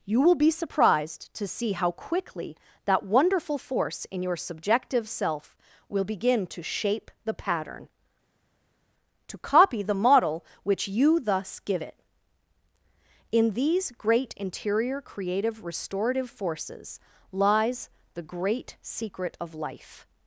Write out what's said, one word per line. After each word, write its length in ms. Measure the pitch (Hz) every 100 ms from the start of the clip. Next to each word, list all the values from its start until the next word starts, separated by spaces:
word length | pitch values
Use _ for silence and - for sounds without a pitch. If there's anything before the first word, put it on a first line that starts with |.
You 160 | - 226
will 140 | 302
be 160 | 294 302
surprised 800 | - 311 - 226 156 156 - -
to 120 | - 196
see 260 | - 233
how 180 | 180 180
quickly 640 | - - 359 - 180 147 156 _ _ -
that 180 | 190
wonderful 540 | 196 220 349 359 - 294
force 480 | - 247 151 - -
in 120 | 180
your 140 | 185 170
subjective 720 | - 160 185 247 _ 247 220
self 480 | - 180 151 - _ _ _ _
will 160 | 196
begin 420 | 196 196 240 240 185
to 140 | -
shape 480 | 151 - 202 196 - _
the 100 | -
pattern, 540 | - - 170 156 117 143 _ _ _ _ _ _ _ _ _ _ _ _ _ -
to 100 | 190
copy 440 | - 294 392 220
the 120 | 190
model 500 | 196 220 269 175 160 _ -
which 240 | - 190 -
you 320 | 202 285 330
thus 400 | 214 190 190 -
give 240 | - 180
it. 140 | 131 _ _ _ _ _ _ _ _ _ _ _ _ _ _
In 220 | 226 226
these 400 | 196 285 349 370 -
great 380 | 214 233 262 -
interior 640 | 190 - 208 208 247 269
creative, 640 | - - 180 185 220 220
restorative 640 | 170 - - 190 226 262 254
forces 680 | - 190 156 - - - - _ _ _
lies 600 | 190 196 214 226 254 - _ _
the 80 | 170
great 540 | 156 175 190 247 - -
secret 540 | - - 220 - 180 -
of 140 | 170
life. 520 | 160 143 117 - - - _